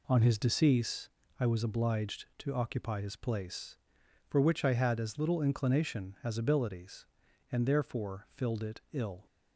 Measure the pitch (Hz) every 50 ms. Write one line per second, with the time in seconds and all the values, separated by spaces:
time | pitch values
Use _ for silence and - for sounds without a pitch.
0 | _ - 131 123 113 120 110 104 - 120 - - 160 151 131 120 113 - - -
1 | - - _ _ _ _ _ - 127 120 117 110 113 113 101 117 117 117 113 110
2 | 107 101 - - - _ _ - - 143 135 127 117 - - 131 - - 107 101
3 | 101 101 - _ - 127 113 104 95 90 - - - - - _ _ _ _ _
4 | _ _ _ _ _ _ - 143 139 160 160 - - 139 123 117 131 123 117 113
5 | 113 110 - 143 151 160 175 165 147 139 139 - - 127 127 147 160 - - 107
6 | 95 95 98 - - 120 107 113 113 127 151 147 127 104 95 87 90 95 - -
7 | - _ _ _ _ _ _ _ _ _ - 120 120 127 143 151 143 - - 117
8 | 104 98 95 98 - _ _ - 131 120 113 107 110 107 107 - _ _ - 143
9 | 117 101 90 92 - _ _ _ _ _ _